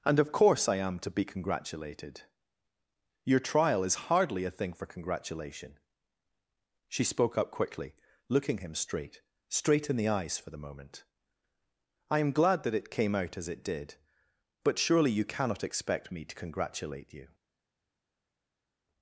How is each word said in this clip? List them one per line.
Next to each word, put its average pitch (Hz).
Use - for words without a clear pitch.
"And 147
of 147
course 196
I 101
am 95
to -
be 101
congratulated" 78
"Your 131
trial 135
is -
hardly 147
a 90
thing 92
for -
congratulation," 78
she -
spoke -
up 104
quickly, -
looking 127
him 85
straight -
straight 151
in 127
the 113
eyes 95
for -
the 73
moment. 71
"I 151
am 147
glad 170
that 117
it 107
came 104
out 92
as 85
it 85
did, 76
but 135
surely 160
you 107
cannot 117
expect -
me 82
to -
congratulate 78
you." 69